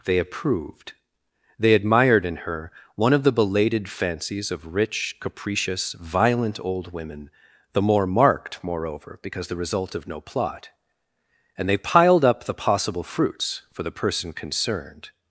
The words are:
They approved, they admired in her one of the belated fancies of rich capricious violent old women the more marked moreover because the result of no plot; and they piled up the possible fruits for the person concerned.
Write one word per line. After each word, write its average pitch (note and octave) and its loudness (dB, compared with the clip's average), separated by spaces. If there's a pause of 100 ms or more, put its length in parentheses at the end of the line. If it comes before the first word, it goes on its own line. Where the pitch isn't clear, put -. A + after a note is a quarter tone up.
They F#2 2
approved, - -4 (680)
they A2 8
admired A2 6
in E2 -4
her E2 -8 (240)
one A#2 4
of C#3+ 2
the C#3 6
belated G#2+ 2
fancies F#2+ -6
of E2 -8
rich - -2
capricious - -6
violent G#2+ 0
old F#2 -6
women D2+ -10 (440)
the G2+ 2
more G#2 4
marked G#2+ 2
moreover E2 -8
because F#2 -8
the F2+ -6
result F#2 -4
of D#2 -8
no D#2 -8
plot; - -6 (880)
and F#2+ -4
they G2+ 2
piled F3 6
up A#2+ 2
the A#2+ -4
possible G2 -2
fruits - -4 (100)
for - -10
the E2 -6
person F2 -4
concerned. D2+ -8 (200)